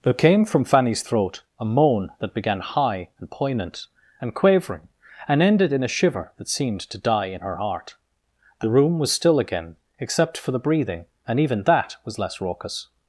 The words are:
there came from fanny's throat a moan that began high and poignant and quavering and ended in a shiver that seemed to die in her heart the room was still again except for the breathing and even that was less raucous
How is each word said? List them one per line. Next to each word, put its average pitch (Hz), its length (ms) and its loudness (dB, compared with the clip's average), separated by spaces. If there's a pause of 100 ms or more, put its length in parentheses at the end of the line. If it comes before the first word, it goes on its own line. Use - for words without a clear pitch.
there 127 100 2
came 196 320 4
from 139 200 0
fanny's 123 380 2
throat 104 400 -2 (160)
a 113 60 -6
moan 113 440 2 (100)
that 104 140 -6
began 104 260 -2
high 101 500 -2 (100)
and 113 100 -14
poignant 120 560 -6 (360)
and 120 120 -8
quavering 185 540 2 (400)
and 143 140 2
ended 190 320 4
in 131 100 0
a 120 40 -2
shiver - 500 -2
that - 100 -12
seemed 117 320 -4
to - 180 -14
die 107 280 0
in 92 160 -10
her 95 140 -6
heart 95 400 -6 (680)
the 113 80 0
room 143 280 4
was 139 140 0
still 165 260 4
again 85 380 -4 (220)
except 165 400 -2
for - 140 -6
the 123 80 -2
breathing 131 440 -2 (240)
and 120 100 0
even 117 260 0
that - 420 2
was 107 120 -10
less 95 220 -6
raucous - 480 -8 (200)